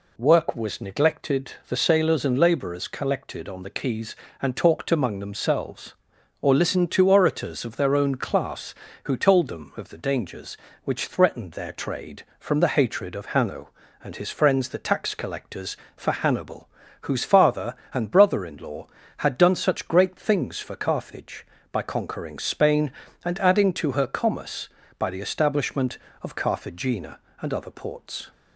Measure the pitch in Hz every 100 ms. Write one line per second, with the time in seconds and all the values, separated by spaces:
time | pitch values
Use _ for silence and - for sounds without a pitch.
0 | _ - 123 165 - - 110 - 98 -
1 | 151 - - 139 135 - _ 127 - 160
2 | 160 156 139 127 170 156 98 90 - -
3 | 139 135 - 87 82 92 95 - 135 110
4 | 113 - - _ 135 123 175 156 - 156
5 | 131 98 101 101 - 131 - - - _
6 | _ _ _ _ 143 135 170 180 175 -
7 | 185 196 175 - 90 80 117 - 139 143
8 | 143 131 - 190 95 71 - - - -
9 | - 131 - 185 143 85 76 - 98 90
10 | 135 135 98 - - - - - - 120
11 | - - 180 - 95 - 85 - - 76
12 | 76 71 - _ - 147 165 - 123 -
13 | 95 98 - 139 110 71 73 _ _ _
14 | 101 - 104 - 147 135 127 113 - -
15 | - - 101 85 _ 98 95 - - _
16 | - - 151 117 78 - _ _ - _
17 | - 131 - 196 156 101 104 - - 131
18 | 107 180 202 120 87 73 78 76 - -
19 | - - 147 127 175 180 - - - 170
20 | 190 - - 202 104 - - 98 - 143
21 | - 76 - - - _ _ 107 - 120
22 | 95 - 82 76 - - 151 151 147 -
23 | - _ 175 175 185 190 196 180 147 131
24 | 131 - 226 104 - - - _ _ _
25 | 101 95 98 - 151 143 - 143 127 -
26 | - _ 165 - 120 98 98 87 127 107
27 | 76 - _ _ 151 107 92 - 101 69
28 | - - - _ _